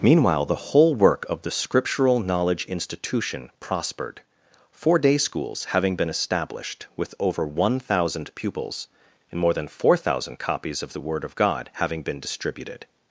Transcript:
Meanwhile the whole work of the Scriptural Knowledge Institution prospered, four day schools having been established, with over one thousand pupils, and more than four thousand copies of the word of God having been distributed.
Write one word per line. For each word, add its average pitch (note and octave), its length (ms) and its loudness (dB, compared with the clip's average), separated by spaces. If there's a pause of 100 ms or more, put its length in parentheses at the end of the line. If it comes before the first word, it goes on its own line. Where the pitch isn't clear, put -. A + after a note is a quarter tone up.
Meanwhile G2+ 420 6
the D#2+ 260 -4
whole D#3 240 6
work F#2+ 340 4
of E2 140 -4
the E2+ 80 -4
Scriptural - 680 0
Knowledge F2+ 460 0
Institution F2 840 -6 (100)
prospered, - 640 -6 (520)
four E3+ 240 2
day C#3+ 220 4
schools A#1+ 460 -6
having F#2 300 0
been E2+ 140 -2
established, - 800 -6 (100)
with - 220 -4
over F2 260 0
one F2+ 340 0
thousand E2+ 540 -2
pupils, - 540 -8 (420)
and F2 100 -6
more E2+ 140 4
than D2+ 140 -4
four D3 280 2
thousand C2 440 -4
copies D2+ 420 -4
of C#2+ 120 -10
the D2+ 80 -8
word D#2 220 -4
of - 120 -12
God F2+ 380 0
having D#2+ 280 -2
been D2 180 -6
distributed. - 680 -8 (240)